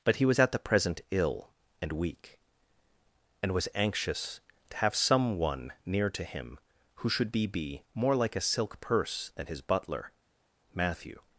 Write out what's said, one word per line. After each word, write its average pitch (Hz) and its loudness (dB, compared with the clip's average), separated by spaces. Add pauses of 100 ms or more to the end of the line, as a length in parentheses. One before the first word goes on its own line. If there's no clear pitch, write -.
But 113 4
he 135 4
was 127 6
at 131 6
the 117 -4
present 95 2 (100)
ill 82 0 (320)
and 78 -4
weak, - -6 (1000)
and 95 -2
was 90 0
anxious - -2 (300)
to - -10
have 107 2
some 127 2
one 69 -2 (120)
near 101 0
to 90 -8
him 65 -10 (380)
who - -4
should 110 0
be 110 2
be 78 -6 (100)
more 131 0
like 117 0
a - -2
silk - -2
purse - -2
than - -8
his 71 -8
butler, 85 -2 (640)
Matthew. - -2 (180)